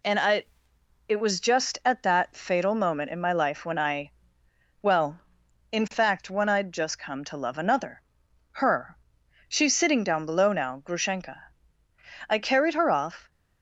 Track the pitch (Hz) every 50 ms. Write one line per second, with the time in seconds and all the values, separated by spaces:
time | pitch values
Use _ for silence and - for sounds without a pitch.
0 | - - 311 262 151 202 208 202 - _ _ _ _ _ _ _ _ _ _ _
1 | _ - 214 208 220 214 190 180 - 233 240 262 254 - - - _ 247 254 -
2 | - 190 175 180 - - - - - - 185 175 175 196 220 226 196 175 156 147
3 | 151 - 165 175 175 175 180 170 151 143 147 - - 175 165 160 151 147 143 143
4 | 143 147 _ _ _ _ _ _ _ _ _ _ _ _ _ _ - 202 185 170
5 | 156 147 165 - _ _ _ _ _ _ _ _ _ _ - 220 220 196 - -
6 | 226 214 190 175 - - 185 202 208 208 202 202 202 185 165 170 160 156 - -
7 | - - 139 135 143 - - 143 131 123 131 151 165 196 254 269 - 135 123 -
8 | _ _ _ _ _ _ _ _ _ _ _ - 269 247 175 123 - - - _
9 | _ _ _ _ _ _ _ _ _ _ - - 302 277 - - 349 339 302 240
10 | 202 185 160 156 156 156 160 175 196 208 202 165 135 127 127 139 - - 175 170
11 | - 202 190 185 - - 135 - - - _ _ _ _ _ _ _ _ _ _
12 | _ - - - - - 220 220 214 - 269 262 294 339 294 302 339 277 170 143
13 | 143 165 - - - _ _ _ _ _ _ _